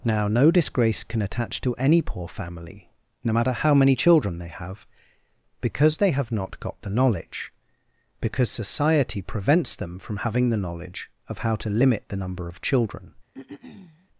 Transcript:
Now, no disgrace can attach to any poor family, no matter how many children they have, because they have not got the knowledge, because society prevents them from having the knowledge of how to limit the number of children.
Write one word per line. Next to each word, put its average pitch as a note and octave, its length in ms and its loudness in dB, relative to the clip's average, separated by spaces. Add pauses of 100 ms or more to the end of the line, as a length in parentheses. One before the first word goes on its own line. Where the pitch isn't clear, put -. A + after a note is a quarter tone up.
Now, G#2+ 240 0
no A#2+ 220 4
disgrace B2 540 2
can - 180 -2
attach - 400 -2
to B2 140 -2
any D#3 260 2
poor F2 260 -4
family, E2+ 640 -10 (340)
no A#2 80 0
matter A#2 200 2
how D3 240 2
many C3+ 200 6
children B2+ 440 4
they E2+ 100 -8
have, F2 380 -12 (760)
because C#3+ 380 2
they G3 140 2
have C3 200 -2
not G2+ 260 -4
got - 220 -10
the G2+ 100 -10
knowledge, G#2+ 640 -2 (680)
because A#2 300 0
society D3 680 2
prevents B2+ 560 2
them F2 220 -8
from G2+ 200 -6
having A#2+ 340 0
the A2 60 0
knowledge F2 540 -6 (180)
of A2+ 100 -6
how A2+ 180 0
to - 120 -4
limit A#2 400 2
the G2 80 -6
number F#2 300 -6
of - 140 -12
children. A2+ 540 -2 (1040)